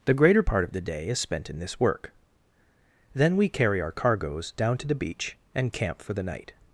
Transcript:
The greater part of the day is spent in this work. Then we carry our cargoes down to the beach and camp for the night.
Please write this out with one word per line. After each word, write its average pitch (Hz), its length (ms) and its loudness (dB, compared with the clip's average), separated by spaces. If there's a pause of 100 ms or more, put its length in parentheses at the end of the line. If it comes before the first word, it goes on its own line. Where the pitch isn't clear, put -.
The 131 100 4
greater 175 260 6
part 101 240 2
of - 80 -4
the 92 80 -4
day 82 280 -6
is 120 120 -4
spent - 300 -6
in 73 80 -8
this 87 220 -10
work. - 340 0 (1000)
Then 160 220 4
we 202 140 4
carry 101 320 2
our 80 100 -4
cargoes 85 600 -2
down 117 260 0
to 143 100 -8
the 147 80 0
beach - 420 -8 (160)
and 127 200 -2
camp - 260 -4
for - 140 -8
the 98 100 -4
night. 82 300 -10 (200)